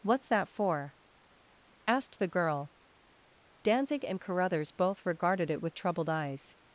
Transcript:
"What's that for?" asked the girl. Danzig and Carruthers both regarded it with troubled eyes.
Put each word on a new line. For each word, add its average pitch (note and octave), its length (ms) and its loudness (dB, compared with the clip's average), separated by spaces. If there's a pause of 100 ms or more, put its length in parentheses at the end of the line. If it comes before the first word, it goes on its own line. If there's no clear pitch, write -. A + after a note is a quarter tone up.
"What's A#3 260 0
that G3+ 200 2
for?" D3+ 480 -2 (880)
asked B3+ 360 0
the F#3+ 80 2
girl. D#3 440 0 (920)
Danzig A3 400 2
and F#3+ 160 -4
Carruthers F3+ 500 0
both F#3+ 340 0
regarded F3 460 0
it D#3 100 -2
with E3 160 -4
troubled E3+ 360 -2
eyes. D3 480 -6 (160)